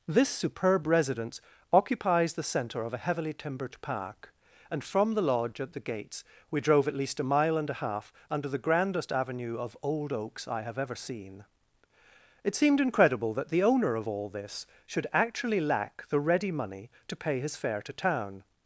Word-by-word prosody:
This 245 - +5
superb 185 -4 +2
residence 135 -8 +1 0.3
occupies 180 - +4
the 165 - -5
centre 115 -6 -2
of 115 +2 -6
a 125 - -6
heavily 165 -3 -1
timbered 135 -3 -8
park, - - -7 0.4
and - - -3
from 205 +3 +2
the 215 - +2
lodge 120 - 0
at 135 - -7
the - - -7
gates 110 -4 -7 0.3
we 145 - -1
drove 150 -1 +5
at 150 - -1
least 135 0 -3
a 140 -3 -1
mile 150 +3 +4
and 150 -1 -2
a 140 - -3
half 105 -2 -5 0.2
under 145 -1 -3
the 140 - -2
grandest 170 +4 +1
avenue 125 -3 -2
of 120 -2 -7
old 145 0 -2
oaks 110 -3 -5
I 115 - -3
have 115 +3 -7
ever 135 -3 -3
seen. 100 -6 -9 1.0
It 200 - +1
seemed 290 -1 +6
incredible 160 - +5
that - - -3
the 175 +3 +3
owner 230 - +5
of 110 0 -4
all 105 -1 -4
this 100 0 -7 0.2
should - - -3
actually 225 -1 +2
lack 150 - -1
the 145 - +3
ready 175 +6 +2
money 105 - -6 0.2
to - - -7
pay 150 -5 -2
his 150 +4 -4
fare 105 -8 -2
to - - -10
town! 100 - -2
145 Hz, 190 wpm, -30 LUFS, 115-170 Hz, 1.0 s, seemed